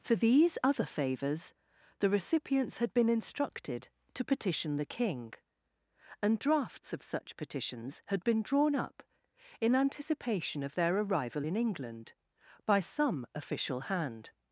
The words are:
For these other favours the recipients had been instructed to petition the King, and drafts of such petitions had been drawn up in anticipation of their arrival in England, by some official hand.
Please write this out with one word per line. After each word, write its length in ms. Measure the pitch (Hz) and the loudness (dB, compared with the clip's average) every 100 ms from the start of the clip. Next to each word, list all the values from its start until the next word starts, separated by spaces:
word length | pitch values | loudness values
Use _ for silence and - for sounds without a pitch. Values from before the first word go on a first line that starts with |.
For 140 | - | 0
these 420 | 214 226 262 339 - | 4 6 6 6 4
other 220 | 269 285 | 0 2
favours 680 | 165 - 135 131 139 160 - _ _ _ _ _ | -2 -2 -2 0 0 -2 -6 _ _ _ _ _
the 100 | 196 | 2
recipients 680 | 196 - 320 - 269 262 - | 2 2 -2 2 0 0 -2
had 160 | 233 | 0
been 160 | 247 226 | 2 4
instructed 800 | 233 - - 285 - - 120 - _ _ | 2 -2 -4 -4 -4 -6 -8 -8 _ _
to 120 | - | -8
petition 520 | - 277 202 160 156 147 | -2 0 0 0 -2 -2
the 80 | |
King, 480 | 147 - 233 131 117 - _ _ _ _ _ _ - - | -4 -2 -2 -2 -8 -14 _ _ _ _ _ _ -20 -2
and 160 | 208 226 | 0 2
drafts 540 | 277 302 214 - - | 2 2 0 -8 -10
of 100 | - | -10
such 340 | - 160 - - | -6 -6 -6 -10
petitions 640 | 156 139 - 120 120 - | -6 -6 -6 -6 -8 -10
had 180 | - 196 | -4 -2
been 180 | 233 220 | 2 0
drawn 340 | 208 277 302 | 2 2 2
up 280 | 285 143 - - _ _ _ - - | 0 -4 -8 -20 _ _ _ -20 -2
in 160 | 226 | 2
anticipation 880 | 254 277 - - 311 - 196 - 151 | 4 2 0 -6 -4 0 -2 -2 -4
of 120 | 139 | -2
their 220 | - 170 190 | 0 2 2
arrival 480 | 202 170 120 151 | 2 0 0 -2
in 140 | 151 196 | -2 0
England, 560 | 240 190 120 113 113 _ _ _ - - | 0 -2 -6 -10 -14 _ _ _ -20 -8
by 140 | - 202 | 2 2
some 460 | - - 294 156 120 | 2 0 0 0 -4
official 460 | - - 151 - 127 | -8 -4 -4 -2 -4
hand. 500 | 123 185 147 113 110 _ _ | -2 -2 -2 -6 -14 _ _